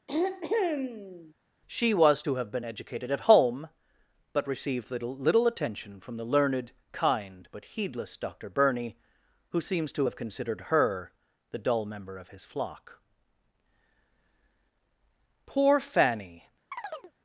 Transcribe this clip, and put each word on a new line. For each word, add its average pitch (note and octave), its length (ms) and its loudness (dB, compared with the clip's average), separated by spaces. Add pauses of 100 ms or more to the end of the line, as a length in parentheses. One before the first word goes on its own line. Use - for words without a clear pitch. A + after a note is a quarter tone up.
(1700)
She A#3 280 0
was D#3 280 6
to C3+ 140 -2
have A#2 160 -4
been A#2+ 140 -6
educated A#2 480 -8
at C#3 100 0
home, C#3+ 480 6 (600)
but C#3 160 0
received C3 440 -2
little A#2+ 240 -6
little E3+ 300 4
attention A2+ 540 -4
from A#2+ 160 -10
the A2+ 80 -6
learned, C3 480 2 (220)
kind, G2+ 580 -2
but G#2+ 140 -14
heedless B2+ 500 -6
Doctor G2+ 340 -8
Burney, A#2+ 460 0 (540)
who - 100 -2
seems D#3+ 340 0
to C#3 140 2
have B2 120 -2
considered A2 460 -4
her G#2+ 500 0 (380)
the A#2+ 80 -6
dull A2+ 280 0
member G2 320 -10
of F#2 100 -16
his - 160 -12
flock. - 560 -10 (2500)
"Poor C#4 340 4
Fanny!" G#2+ 720 0 (760)